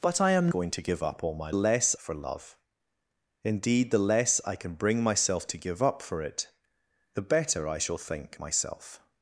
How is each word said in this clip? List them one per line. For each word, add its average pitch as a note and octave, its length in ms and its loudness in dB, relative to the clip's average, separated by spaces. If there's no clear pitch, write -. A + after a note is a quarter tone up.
But F3 180 0
I F#3+ 120 4
am F3+ 180 4
going F2 220 0
to - 100 -6
give F2 220 0
up D2 180 -4
all D#2+ 140 -2
my D#2 180 -6
less A2 440 2
for - 180 -8
love. C#2+ 420 -8
Indeed A#2 460 2
the A2+ 80 4
less A2 480 4
I G2 100 -4
can F2 180 -8
bring G#2 280 2
myself G2+ 460 2
to F2 100 -8
give F2 240 -4
up C3+ 200 0
for D#2+ 200 -4
it, - 300 -6
the G2+ 80 -2
better G2 460 0
I D#2 100 -4
shall E2+ 200 -2
think - 400 -8
myself. - 600 -6